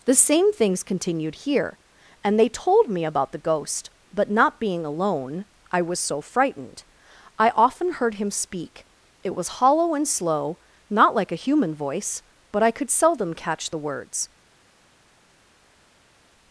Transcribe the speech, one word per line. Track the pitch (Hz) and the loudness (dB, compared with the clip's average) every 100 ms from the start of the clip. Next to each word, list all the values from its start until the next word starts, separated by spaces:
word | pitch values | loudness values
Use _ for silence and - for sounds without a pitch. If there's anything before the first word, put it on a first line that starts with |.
The | - | 4
same | 269 - 302 403 | 4 6 4 2
things | 415 214 180 | 2 0 0
continued | - 185 - 165 156 | -2 -4 -2 -4 -4
here, | - 277 262 95 - _ _ - _ | -6 -2 -2 -2 -10 _ _ -20 _
and | 202 214 | 0 2
they | 240 | 2
told | - - 415 370 | 2 2 4 4
me | 180 | 0
about | 156 151 135 | -2 -2 -2
the | 156 | -4
ghost; | 165 156 151 - - _ _ | -2 -2 -2 -8 -10 _ _
but | - 202 | -4 0
not | 214 294 - | 2 2 2
being | 220 170 | -4 -2
alone, | 156 151 202 156 127 160 208 _ _ | -4 -2 -2 -2 -4 -10 -12 _ _
I | 180 | -2
was | 170 175 | -2 -4
so | - 147 | -4 -6
frightened. | - 247 269 - 117 - - _ _ - - - | -2 0 0 -2 -16 -18 -20 _ _ -20 -20 0
I | 220 | 2
often | - 240 - 359 | 4 2 2 -4
heard | 320 233 | 0 -2
him | 202 208 | -2 -4
speak; | - - 185 147 - - _ _ _ | -4 -6 -8 -10 -14 -20 _ _ _
it | 196 | -6
was | 180 170 - | -6 -8 2
hollow | 254 311 339 | 4 4 2
and | 294 302 | 0 -2
slow, | - 170 151 143 175 _ _ _ | -2 0 -2 -2 -8 _ _ _
not | 208 277 | 4 4
like | 220 185 | 4 -2
a | |
human | 170 - 302 185 | -4 0 0 0
voice; | 151 143 156 - - _ _ _ | -2 -6 -4 -6 -10 _ _ _
but | 208 | 0
I | 226 | 0
could | - 269 | 0 -4
seldom | - 330 330 175 | 2 2 2 -4
catch | 165 - 160 - | -6 -6 -6 -6
the | 160 | -8
words. | 147 131 - - - _ _ _ _ _ _ _ _ _ _ _ _ _ _ _ _ _ _ _ _ _ _ | -6 -8 -8 -8 -8 _ _ _ _ _ _ _ _ _ _ _ _ _ _ _ _ _ _ _ _ _ _